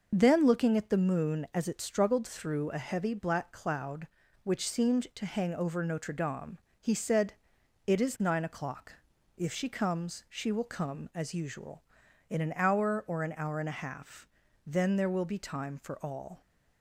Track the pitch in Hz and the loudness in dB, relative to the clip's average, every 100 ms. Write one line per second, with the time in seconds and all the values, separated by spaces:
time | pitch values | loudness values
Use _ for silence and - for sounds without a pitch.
0 | _ 196 233 330 277 233 240 220 - 196 | _ 6 8 8 8 6 4 2 2 2
1 | 185 180 156 156 - 180 165 - - - | 4 2 2 -2 -2 -4 -4 -6 -6 2
2 | 202 247 226 - 160 147 147 147 - 180 | 4 2 0 -8 -4 -2 -2 -4 -4 -2
3 | 214 220 175 170 - - 180 147 139 147 | -2 -2 0 0 -2 -8 -4 -4 -6 -10
4 | 160 _ _ _ 196 185 - - 233 247 | -12 _ _ _ -2 -2 0 2 4 2
5 | 240 - 190 - 180 170 175 170 170 160 | 0 -8 -6 -2 -2 0 -2 0 -2 -2
6 | - 147 160 131 151 175 _ _ - 214 | -4 -4 -4 -4 -10 -16 _ _ -2 0
7 | - 220 202 - _ _ _ _ - 190 | 4 2 2 -4 _ _ _ _ 0 2
8 | 254 - 190 165 160 - 143 - - - | 2 2 0 2 -2 -6 -8 -8 -16 -20
9 | _ _ _ - 170 - 262 - 196 170 | _ _ _ -6 -4 -4 -6 -2 0 0
10 | 170 - _ - 226 214 233 - 147 147 | -4 -10 _ -6 -2 -2 -4 -4 -6 -6
11 | 156 175 156 175 147 - - - _ _ | -8 -6 -6 -4 -6 -8 -14 -16 _ _
12 | _ _ _ 160 160 - 185 202 214 214 | _ _ _ -2 -2 2 2 4 2 0
13 | - 165 160 160 156 151 156 147 139 131 | -2 -2 -2 -2 -4 -2 -4 -6 -8 -10
14 | - - - _ _ _ - 165 185 196 | -16 -20 -20 _ _ _ -4 0 2 2
15 | 190 185 175 202 - 143 139 139 - 143 | 2 0 -2 -6 -6 -8 -8 -10 -10 -8
16 | 147 135 135 175 _ _ _ _ | -8 -8 -12 -16 _ _ _ _